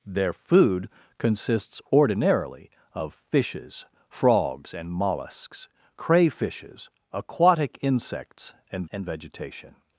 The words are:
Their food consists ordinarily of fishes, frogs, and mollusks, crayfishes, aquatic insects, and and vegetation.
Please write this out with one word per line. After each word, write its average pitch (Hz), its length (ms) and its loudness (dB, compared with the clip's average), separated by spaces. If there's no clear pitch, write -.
Their 95 280 0
food 104 560 2
consists - 640 -2
ordinarily 110 760 2
of 78 260 -6
fishes, 73 560 -2
frogs, 78 640 2
and 85 180 -8
mollusks, 87 760 -4
crayfishes, - 920 0
aquatic 156 680 0
insects, - 720 -4
and 92 200 -4
and 98 140 -8
vegetation. 80 720 -10